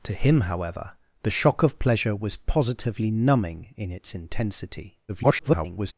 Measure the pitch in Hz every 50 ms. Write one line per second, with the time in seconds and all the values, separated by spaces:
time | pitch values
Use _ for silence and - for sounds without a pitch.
0 | _ - 101 - - 135 156 147 98 90 90 87 87 85 - - - - - _
1 | _ _ _ _ - - - - - 147 - - - 143 - - - 131 117 107
2 | - 110 104 104 107 101 - - - - - 156 131 117 123 - - 123 98 -
3 | 110 110 110 113 117 135 139 123 101 85 82 80 - - - - 107 92 87 92
4 | - - - 90 85 85 - - 113 - - - - - - - - 101 _ _
5 | _ - 101 - - 139 - - - - 120 95 78 87 90 101 104 - -